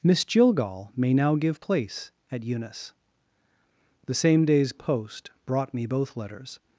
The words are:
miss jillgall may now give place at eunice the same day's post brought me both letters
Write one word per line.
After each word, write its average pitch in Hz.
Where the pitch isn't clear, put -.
miss 175
jillgall 117
may 127
now 143
give 156
place -
at 117
eunice 113
the 131
same 160
day's 143
post -
brought 131
me 117
both 131
letters 104